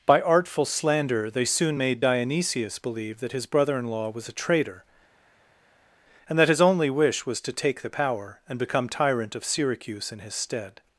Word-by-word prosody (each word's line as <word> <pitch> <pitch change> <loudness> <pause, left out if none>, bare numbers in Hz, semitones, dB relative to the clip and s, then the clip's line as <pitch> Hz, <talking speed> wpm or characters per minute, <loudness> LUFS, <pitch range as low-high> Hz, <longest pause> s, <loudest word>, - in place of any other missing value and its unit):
By 140 +1 +9
artful 165 -3 +3
slander 140 -8 0
they 125 +2 -1
soon 155 +3 +2
made 130 -3 0
Dionysius 125 - 0
believe 110 -1 -8
that 125 - -6
his 130 -4 -5
brother 145 -1 +2
in 120 - -5
law 110 -1 -4
was 115 +1 -10
a - - -12
traitor, 165 -4 -1 1.5
and 160 +1 -1
that 160 0 +8
his 165 +1 +4
only 175 -5 +6
wish 150 +3 +2
was 120 -5 -4
to - - -6
take 140 -3 -1
the - - -8
power, 120 -8 -3
and 125 - -7
become 125 0 -1
tyrant 120 -7 -1
of - - -9
Syracuse 120 - -3
in 110 - -14
his - - -11
stead. - - -6
130 Hz, 185 wpm, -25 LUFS, 115-150 Hz, 1.5 s, By